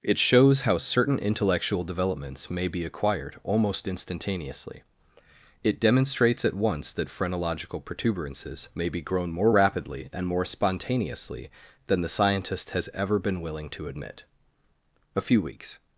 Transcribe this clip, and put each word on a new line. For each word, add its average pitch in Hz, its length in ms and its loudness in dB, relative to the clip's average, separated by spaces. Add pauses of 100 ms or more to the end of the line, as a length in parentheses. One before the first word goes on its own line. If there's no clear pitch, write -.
It 101 140 2
shows 135 440 6
how 95 180 2
certain - 400 2
intellectual 95 640 0
developments 82 680 -4
may 90 180 -2
be 85 180 -4
acquired 80 580 -2
almost 104 440 0
instantaneously. 90 920 -6 (840)
It 107 160 2
demonstrates 120 640 4
at 90 120 0
once 98 380 -2
that 80 160 -4
phrenological 85 720 -4
protuberances 80 960 -6
may 85 160 -2
be 80 120 -4
grown 87 300 -2
more 98 220 4
rapidly 98 600 2
and 92 120 -4
more 90 200 0
spontaneously 90 1040 -2 (400)
than 92 120 4
the 85 80 0
scientist 98 600 0
has 90 240 -2
ever 98 240 0
been 95 220 -2
willing 78 300 -6
to 78 180 -8
admit. - 340 -10 (920)
A 101 40 2
few 110 220 4
weeks - 360 -10 (200)